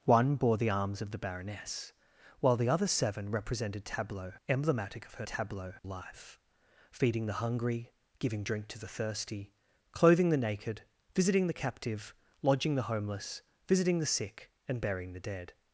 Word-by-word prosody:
One 125 +3 +7
bore 120 -4 +4
the 115 -1 +2
arms 100 +1 -1
of 105 - -8
the 115 - -6
Baroness, 95 +1 -6 0.5
while 125 -2 +6
the 120 0 +2
other 170 +7 +4
seven 105 - +1
represented 110 -2 -3
tableaux 100 -4 -5 0.2
emblematic 135 -6 0
of - - -19
her - - -7
tableaux 100 -4 -5
life, 95 -1 -11 0.5
"Feeding 115 -3 +1
the 105 - -3
Hungry," 120 0 -2 0.3
"Giving 110 -6 -2
Drink 105 -1 -3
to 110 - -9
the 110 - -10
Thirsty," 105 -2 -5 0.4
"Clothing 170 +1 +8
the 150 - +5
Naked," 110 -1 -3 0.3
"Visiting 190 0 +5
the 165 - -3
Captive," 115 -5 -5 0.3
"Lodging 140 +2 +3
the 125 -4 -1
Homeless," 105 -2 -4 0.3
"Visiting 185 -2 +5
the 155 - 0
Sick," 110 -3 -1 0.2
and 125 -4 -3
"Burying 90 -3 -3
the 90 - -11
Dead." 95 -2 -8
110 Hz, 160 wpm, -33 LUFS, 100-130 Hz, 0.5 s, Clothing